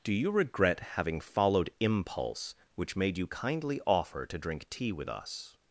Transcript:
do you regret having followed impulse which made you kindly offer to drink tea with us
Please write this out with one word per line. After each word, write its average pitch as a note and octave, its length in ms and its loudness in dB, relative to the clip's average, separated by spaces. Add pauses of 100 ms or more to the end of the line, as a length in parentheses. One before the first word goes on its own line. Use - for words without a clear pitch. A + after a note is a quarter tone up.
do A2 100 0
you C3 180 2
regret A#2+ 480 4
having E2 420 -2
followed G2 480 4 (100)
impulse F#2+ 760 -2 (200)
which - 200 -4
made F#2+ 220 0
you F2+ 100 -2
kindly C#3+ 600 -4
offer E2 400 2
to F2 140 -6
drink D#2 300 -6
tea A#2 240 -4
with D2 160 -6
us - 480 -10 (140)